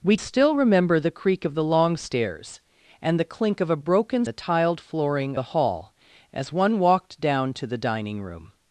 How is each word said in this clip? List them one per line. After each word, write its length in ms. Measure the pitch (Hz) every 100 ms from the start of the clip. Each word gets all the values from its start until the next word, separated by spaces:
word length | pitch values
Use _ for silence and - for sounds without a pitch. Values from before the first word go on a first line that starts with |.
We 140 | 175
still 400 | 214 - 254 294
remember 440 | 285 254 190 180 165
the 100 | 156
creak 340 | - 196 185
of 120 | 160
the 80 | 147
long 340 | 156 160 165 170
stairs 640 | - 123 107 78 - - _ _ _ _
and 180 | 156 165
the 60 |
clink 340 | 165 - 214 -
of 120 | 170
a 40 |
broken 500 | 156 147 190 220 247 233
the 60 |
tiled 480 | 110 - 165 170 170
flooring 560 | - 160 147 143 135
the 80 | 131
hall 500 | 123 165 123 85 90 _ _ - _
as 200 | - 135
one 260 | 160 196 220
walked 420 | 180 185 _ -
down 320 | 151 135 131
to 120 | 127 120
the 120 | 120
dining 440 | 120 110 107 104
room. 300 | 98 82 82 _ _